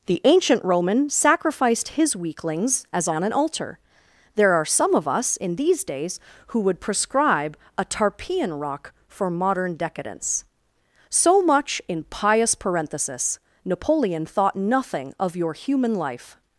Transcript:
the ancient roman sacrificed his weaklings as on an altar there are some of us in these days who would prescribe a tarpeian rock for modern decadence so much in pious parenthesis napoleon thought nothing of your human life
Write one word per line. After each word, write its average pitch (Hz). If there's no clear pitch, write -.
the 180
ancient 294
roman 185
sacrificed 285
his 302
weaklings 170
as 170
on 160
an 202
altar 285
there 202
are 156
some 349
of 165
us -
in 175
these 311
days 151
who 233
would 190
prescribe 196
a 190
tarpeian 208
rock 143
for -
modern 180
decadence -
so 381
much 294
in 165
pious 220
parenthesis 156
napoleon 185
thought 196
nothing 196
of 180
your 165
human 254
life 143